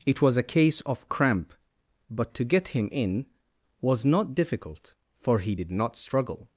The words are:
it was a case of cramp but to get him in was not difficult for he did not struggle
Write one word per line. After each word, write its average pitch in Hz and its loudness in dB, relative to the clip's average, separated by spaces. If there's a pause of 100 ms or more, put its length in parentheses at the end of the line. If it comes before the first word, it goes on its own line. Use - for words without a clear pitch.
it 135 2
was 131 6
a 123 2
case 160 2
of - -6
cramp 113 0 (560)
but 113 -4
to - -4
get 180 0
him 104 -2
in 110 -2 (540)
was 127 0
not 156 2
difficult 131 -4 (260)
for 117 2
he 98 -2
did 87 -4
not 110 -2
struggle 123 -4 (100)